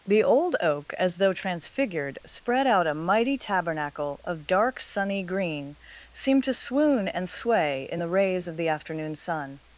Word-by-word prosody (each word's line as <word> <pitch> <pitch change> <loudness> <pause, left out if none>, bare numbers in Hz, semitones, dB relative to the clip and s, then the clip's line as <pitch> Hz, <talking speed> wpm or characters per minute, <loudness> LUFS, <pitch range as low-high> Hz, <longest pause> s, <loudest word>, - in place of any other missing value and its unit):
The 210 +2 +5
old 335 +7 +3
oak, 145 -3 -1
as 185 -1 +2
though 195 0 +4
transfigured, 175 - -3
spread 255 +3 0
out 195 -9 +4
a 150 - -1
mighty 215 - +1
tabernacle 155 - -3
of 160 -4 -7
dark, 215 +8 +2
sunny 195 -1 0
green, 165 -6 -5 0.3
seemed 270 0 +2
to 260 -1 0
swoon 270 -5 +2
and 180 +1 -2
sway 150 - +1
in 170 - -4
the 170 - -3
rays 185 0 +1
of 170 - -8
the 165 -1 -2
afternoon 155 0 -5
sun. 145 -4 -1
180 Hz, 165 wpm, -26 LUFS, 155-210 Hz, 0.3 s, The